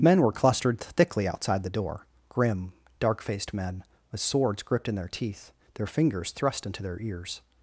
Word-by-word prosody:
Men 175 +3 +10
were 110 - +6
clustered 125 -1 +4
thickly 110 - +3
outside 95 +2 0
the 95 - -5
door; 100 - -4 0.2
grim, 95 - 0 0.3
dark - - +2
faced 105 -2 -4
men 95 -2 -5 0.3
with 110 - -5
swords 130 -7 +2
gripped 125 -1 -1
in 115 - -1
their 90 -2 -5
teeth 100 - -6 0.2
their 105 - -3
fingers 155 +7 +1
thrust 140 -1 -1
into 100 +1 -7
their 95 +1 -6
ears. 90 - -6
105 Hz, 180 wpm, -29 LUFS, 95-125 Hz, 0.3 s, Men